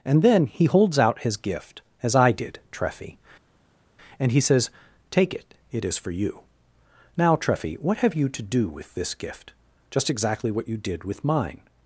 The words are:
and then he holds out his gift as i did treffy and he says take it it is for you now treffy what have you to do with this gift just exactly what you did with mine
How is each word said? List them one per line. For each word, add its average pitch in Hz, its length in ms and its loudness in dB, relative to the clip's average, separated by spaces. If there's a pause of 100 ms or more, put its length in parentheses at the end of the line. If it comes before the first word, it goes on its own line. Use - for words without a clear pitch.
and 151 180 4
then 208 240 6
he - 180 0
holds 180 320 4
out 120 240 2
his 110 160 -2
gift - 440 -8 (200)
as 120 140 -2
i 127 160 6
did - 280 -8 (120)
treffy - 460 -8 (1040)
and 131 120 0
he 139 80 4
says 127 300 2 (400)
take 185 240 2
it - 200 -14 (180)
it 113 120 -6
is 87 140 -4
for 92 140 -8
you 92 300 -4 (760)
now 170 180 4
treffy 87 420 -4
what 190 200 -2
have 214 160 2
you 147 140 0
to 131 140 -8
do 107 280 0
with 71 240 -16
this - 200 -6
gift - 380 -14 (380)
just - 200 -2
exactly 110 420 -2
what 110 160 -4
you 110 100 -6
did 90 260 -6
with 98 200 -6
mine 139 380 -2 (240)